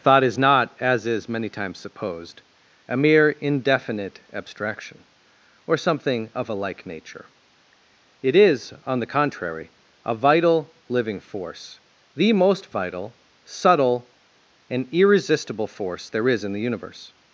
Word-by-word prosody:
Thought 135 -2 +7
is 125 0 0
not, 135 +1 +4
as 125 -3 +1
is 115 -2 -3
many 115 -2 -5
times 95 -4 -8
supposed, 85 0 -11 0.5
a 125 - -3
mere 150 +2 +6
indefinite 130 -8 -2
abstraction, - - -9 0.7
or - - +3
something 130 -9 -2
of 125 -1 -5
a 110 - -5
like 100 -3 -7
nature. 80 - -15 1.0
It 130 - 0
is, 150 - +5
on 130 -2 -2
the 115 - -3
contrary, 135 - -3 0.3
a 115 0 -2
vital, 160 +5 +3 0.2
living 120 -5 -2
force, - - -13 0.3
the 190 +10 +4
most 195 -1 +2
vital, - - -6 0.3
subtle, 130 -9 +2 0.6
and 125 +1 -4
irresistible 165 - +2
force 90 -1 -8
there 110 +4 0
is 110 -5 0
in 100 - -5
the 105 - -6
universe. 120 0 -7
125 Hz, 135 wpm, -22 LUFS, 110-150 Hz, 1.0 s, Thought